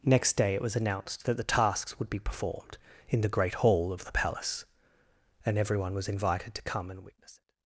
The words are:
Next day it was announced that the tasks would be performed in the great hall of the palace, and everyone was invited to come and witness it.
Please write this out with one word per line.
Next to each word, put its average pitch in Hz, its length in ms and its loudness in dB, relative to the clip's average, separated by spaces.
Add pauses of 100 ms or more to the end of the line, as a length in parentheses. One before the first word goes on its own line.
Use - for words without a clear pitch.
Next 131 300 4
day 101 220 2
it 101 60 -2
was 110 140 -4
announced 107 500 -2
that 120 120 0
the 117 60 -6
tasks - 560 2
would 104 100 -6
be 104 100 -4
performed - 580 -6 (320)
in 113 120 2
the 107 80 2
great 92 260 2
hall 92 380 4
of 90 120 -10
the - 60 -14
palace, - 540 -4 (800)
and 104 120 2
everyone 101 360 0
was 98 140 -4
invited 98 480 -2
to - 80 -8
come 92 260 -6
and 95 140 -14
witness - 400 -20
it. - 80 -20 (140)